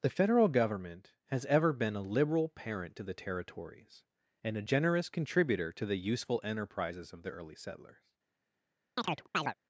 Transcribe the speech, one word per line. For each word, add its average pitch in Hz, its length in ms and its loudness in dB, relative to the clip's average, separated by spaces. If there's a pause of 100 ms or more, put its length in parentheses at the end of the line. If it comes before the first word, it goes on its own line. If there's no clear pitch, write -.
The 113 80 2
Federal 220 380 6
Government 104 640 0 (120)
has 127 200 -2
ever 156 280 6
been 113 220 0
a 101 60 -2
liberal 151 480 2
parent 95 460 -8
to 104 80 -10
the 95 100 -6
Territories - 920 -8 (400)
and 110 140 -2
a 104 60 -4
generous 165 480 2
contributor 120 640 0
to - 100 -6
the 101 140 0
useful 113 440 -2
enterprises 92 720 -6
of 85 100 -16
the 92 100 -6
early 80 240 -12
settlers. - 580 -16 (1600)